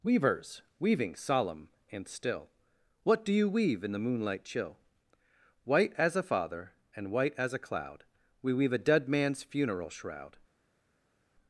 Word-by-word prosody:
Weavers, 240 +3 +2 0.2
weaving 220 -1 +2
solemn 120 - -1 0.2
and - - -10
still, - - -5 0.5
What 220 +3 +4
do 200 - -1
you 210 0 +5
weave 210 - +1
in 105 - -3
the 100 - -3
moonlight 110 -4 -2
chill?... - - -6 0.8
White - - +4
as 165 +3 +3
a 190 - +2
father 90 - -3 0.2
and 100 -2 -8
white 135 +4 +1
as 130 0 -1
a 135 - -2
cloud, - - -8 0.4
We 130 -1 0
weave 135 0 +2
a 125 - +3
dead 150 -2 +4
man's 140 -1 +1
funeral 140 -12 -2
shroud. - - -12
135 Hz, 150 wpm, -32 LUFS, 110-175 Hz, 0.8 s, you